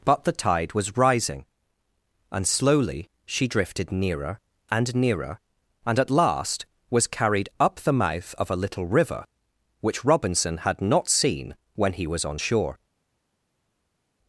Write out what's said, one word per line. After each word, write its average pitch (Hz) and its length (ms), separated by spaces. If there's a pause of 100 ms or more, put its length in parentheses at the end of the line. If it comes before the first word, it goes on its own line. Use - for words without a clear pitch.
But 143 200
the 170 80
tide 85 440
was 101 220
rising, 120 480 (880)
and 95 160
slowly 123 640 (160)
she - 220
drifted 98 440
nearer 90 480 (300)
and 120 260
nearer, 95 440 (460)
and 117 120
at 131 120
last 131 560 (240)
was 117 180
carried 104 420 (100)
up 180 200
the 143 140
mouth 90 440
of - 120
a 92 120
little 98 240
river 104 400 (540)
which - 240
Robinson 92 540
had 95 240
not 123 280
seen 69 460 (200)
when 98 180
he 87 140
was 80 180
on 76 120
shore. 82 420 (1500)